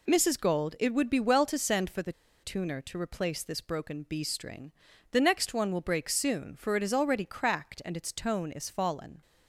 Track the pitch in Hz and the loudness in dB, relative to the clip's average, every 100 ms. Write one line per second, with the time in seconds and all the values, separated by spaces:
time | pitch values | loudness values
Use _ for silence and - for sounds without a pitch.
0 | - 339 - 269 185 151 151 - 247 240 | 4 4 4 4 2 2 0 0 2 2
1 | 254 262 220 262 294 302 - 202 185 - | 2 2 6 4 4 0 0 0 0 -4
2 | 180 - _ _ - 196 175 135 - 175 | -6 -10 _ _ -8 -4 -4 -6 -8 -8
3 | 170 - 180 156 - 160 - 160 - 151 | -8 -2 -2 -2 -6 -8 -4 -6 -4 -10
4 | 147 156 151 - - - 147 _ - - | -6 -4 -4 -6 -8 -12 -16 _ -20 -20
5 | _ 247 302 392 - 233 202 180 - 165 | _ 4 6 4 -2 0 0 0 0 -2
6 | - - 285 196 95 - - 208 202 254 | 0 0 0 -2 -6 -8 -2 0 2 2
7 | 294 247 175 - 247 170 - - - 165 | 2 0 -2 -2 0 0 -6 -12 -8 -6
8 | - - 226 208 160 147 - - 185 147 | -6 -4 -2 -2 -4 -8 -8 -2 -2 -2
9 | - - _ _ | -10 -18 _ _